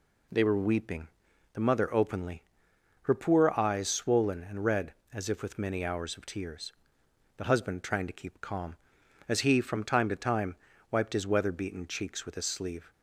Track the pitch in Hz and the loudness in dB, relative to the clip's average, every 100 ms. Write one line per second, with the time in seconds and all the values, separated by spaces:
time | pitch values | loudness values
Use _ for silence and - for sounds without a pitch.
0 | _ _ _ 113 107 101 98 113 - 85 | _ _ _ 2 4 4 4 2 0 -8
1 | 85 _ _ _ _ - 117 120 101 113 | -10 _ _ _ _ -2 2 2 2 2
2 | 104 101 90 82 _ _ _ _ _ _ | 2 0 -6 -10 _ _ _ _ _ _
3 | - 127 - 160 156 - 107 101 95 - | -2 0 6 6 6 4 0 0 -2 -4
4 | - 120 107 90 90 101 107 104 82 - | 2 4 4 -2 -8 -2 2 2 -2 -12
5 | _ 113 95 104 101 - 98 95 87 87 | _ -8 -4 -4 -4 -4 -4 -2 -4 -4
6 | 85 - - 104 87 76 - _ _ _ | -6 -10 -10 -8 -8 -10 -16 _ _ _
7 | _ _ _ - 101 127 104 90 - 101 | _ _ _ -8 0 0 0 -8 -4 -4
8 | 90 - 90 _ - 98 85 80 _ _ | -4 -8 -14 _ -8 -6 -6 -12 _ _
9 | _ _ - 113 139 127 - 110 104 127 | _ _ -2 0 4 4 2 -4 0 0
10 | 110 98 123 113 98 87 _ _ _ 113 | 0 -2 0 0 -2 -8 _ _ _ 0
11 | 110 107 98 104 101 90 95 92 87 - | 0 -2 2 2 2 -2 -6 -6 -8 -6
12 | 98 - - 92 - - 92 85 - _ | -6 -6 -10 -6 -6 -4 -6 -6 -14 _